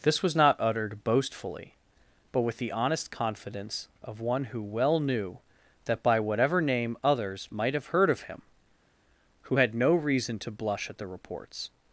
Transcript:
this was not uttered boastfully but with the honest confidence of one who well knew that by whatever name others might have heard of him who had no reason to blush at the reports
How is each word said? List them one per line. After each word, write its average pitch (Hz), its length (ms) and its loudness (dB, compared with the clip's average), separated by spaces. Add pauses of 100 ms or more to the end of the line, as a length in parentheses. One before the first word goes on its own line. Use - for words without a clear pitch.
this - 200 2
was 165 120 0
not 147 240 6
uttered 107 440 0
boastfully 113 680 -2 (580)
but 127 100 2
with 117 140 -2
the 117 160 -4
honest 131 400 -2
confidence 104 760 -6 (120)
of 107 160 -12
one 120 280 -2
who 113 160 -8
well 120 360 2
knew 117 420 -2 (440)
that 113 180 -2
by 113 180 4
whatever 117 420 2
name 120 400 0
others 110 480 0
might 113 240 -2
have 147 140 -6
heard 180 220 4
of 127 120 0
him - 200 -14 (1000)
who 131 160 0
had 123 180 4
no 127 200 4
reason 135 460 0
to 117 120 -8
blush 104 380 -4
at - 80 -14
the 98 100 -8
reports - 640 -10 (200)